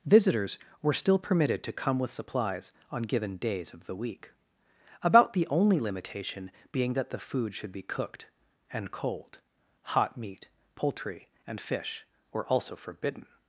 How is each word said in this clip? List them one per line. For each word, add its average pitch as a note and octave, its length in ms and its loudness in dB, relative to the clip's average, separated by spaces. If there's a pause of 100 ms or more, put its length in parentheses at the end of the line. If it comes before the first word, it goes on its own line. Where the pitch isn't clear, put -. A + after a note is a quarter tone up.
Visitors D3+ 520 6 (240)
were D3 120 2
still F#3+ 260 4
permitted D3 440 2
to - 80 -4
come C3 280 0
with B2+ 120 -2
supplies G2 600 -4 (180)
on B2 140 -4
given G#2 340 -2
days F#2+ 360 -4
of E2+ 120 -20
the F#2+ 100 -6
week, G#2+ 360 -8 (720)
about G3 300 8
the E3+ 140 2
only F#3 320 4
limitation G2 720 -4 (200)
being B2 220 0
that B2+ 180 -2
the A2 80 -4
food A2+ 340 -4
should - 180 -8
be F#2+ 120 -10
cooked, - 440 -8 (440)
and G#2 200 -6
cold; - 480 -6 (420)
hot - 340 0
meat, G#2+ 320 -12 (260)
poultry, A2 540 -6 (180)
and A2 140 -10
fish - 460 -6 (260)
were A2 140 -4
also B2+ 300 0
forbidden. C3+ 500 -8 (240)